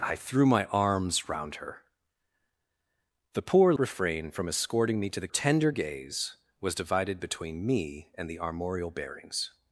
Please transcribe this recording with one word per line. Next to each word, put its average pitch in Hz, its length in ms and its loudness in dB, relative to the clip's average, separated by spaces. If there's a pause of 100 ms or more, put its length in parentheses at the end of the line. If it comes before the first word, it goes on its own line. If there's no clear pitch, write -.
I - 140 -2
threw 135 300 2
my 113 200 6
arms 98 640 2
round 76 260 -6
her. - 280 -12 (1500)
The 104 80 -2
poor 185 380 6
refrain 82 520 0
from 87 180 -4
escorting 113 520 0
me 98 100 -2
to 92 100 -6
the 92 80 -8
tender 151 440 2
gaze 71 680 -6 (240)
was 92 140 -2
divided 95 440 -2
between 82 460 -6
me 80 500 -2
and 85 140 -8
the 82 100 -10
armorial 85 500 -4
bearings. 76 640 -8 (180)